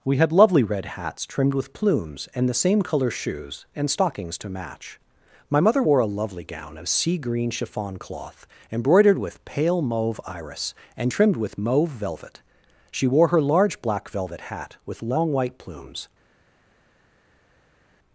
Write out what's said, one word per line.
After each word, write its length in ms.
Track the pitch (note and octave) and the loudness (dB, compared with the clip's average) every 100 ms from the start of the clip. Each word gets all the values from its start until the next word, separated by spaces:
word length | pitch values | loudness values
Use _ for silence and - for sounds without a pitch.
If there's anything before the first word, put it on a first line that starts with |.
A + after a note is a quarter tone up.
We 140 | C3+ C#3 | 0 2
had 140 | D#3 | 4
lovely 320 | E3 G#3 E3+ | 6 8 6
red 220 | G#2 G2+ | 4 -2
hats 400 | - - E2 - - | -6 -8 -8 -8 -8
trimmed 260 | - C3+ | 0 2
with 200 | C3+ - | 2 -4
plumes 540 | - G#3+ C#3 D#2+ C#2+ - | -2 0 0 -2 -12 -8
and 160 | B2 B2+ | -2 0
the 60 | |
same 260 | B2 F3+ G#3 | 2 2 2
color 300 | - D3 B2+ | 2 0 0
shoes, 560 | - A#2+ D2+ C#2+ - - | -2 -6 -6 -10 -14 -14
and 140 | - C#3+ | -4 -2
stockings 460 | - F#3 - F2 - | 0 0 0 -8 -8
to 100 | G2+ | -8
match. 500 | F#2+ F2 - - - _ _ _ - _ | -8 -8 -12 -18 -20 _ _ _ -20 _
My 120 | C#3+ | 2
mother 240 | F#3+ C#4 | 4 2
wore 180 | G3+ C#3 | 4 4
a 80 | A2 | 2
lovely 380 | G2+ G#2+ F2+ | -2 -4 -6
gown 320 | E2+ E2+ - D#2 | -10 -12 -12 -10
of 100 | E2 | -6
sea 300 | - E3 F3 | -2 -2 -2
green 340 | B2 A#2+ A#2+ | -2 -2 -2
chiffon 460 | - A2+ - G2+ F#2 | -4 -6 -6 -6 -8
cloth 500 | - D2+ C#2+ - - - - | -10 -10 -10 -16 -20 -20 -8
embroidered 480 | A2+ A#2+ F#3 G#3 E3 | -2 4 6 6 4
with 240 | F#2 - | -2 -8
pale 360 | - - D#3+ F3+ | -8 -2 0 0
mauve 400 | C3+ A#2 A2+ A2 | 0 0 -2 -4
iris 480 | - - D2+ - - - - - | -10 -10 -10 -8 -10 -10 -20 -4
and 140 | A#2+ | -4
trimmed 280 | - G#3+ C3+ | 4 2 4
with 200 | G#2 - | -2 -2
mauve 320 | A2 C3+ E3 | 0 2 0
velvet; 540 | A#2+ G2 D#2+ - - _ _ _ _ _ | -4 -6 -6 -12 -20 _ _ _ _ _
she 160 | - C3 | -2 2
wore 220 | C#3 E3 | 4 6
her 120 | E3+ | 4
large 400 | C#3+ D#3+ G3+ - | 4 2 2 0
black 260 | A#2 G#2 - | -4 -4 -4
velvet 460 | G2+ F#2 E2+ - | -6 -6 -8 -10
hat 220 | F#2 C#2+ - | -10 -10 -14
with 160 | - G#2 | -12 -8
long 300 | A2+ C#3 E3 | -2 0 0
white 260 | C#3 B2+ B2+ | 0 -2 -6
plumes. 520 | - D2 C2 - - _ _ _ _ _ _ _ _ _ _ _ _ _ _ _ _ _ _ _ _ | -14 -14 -14 -14 -16 _ _ _ _ _ _ _ _ _ _ _ _ _ _ _ _ _ _ _ _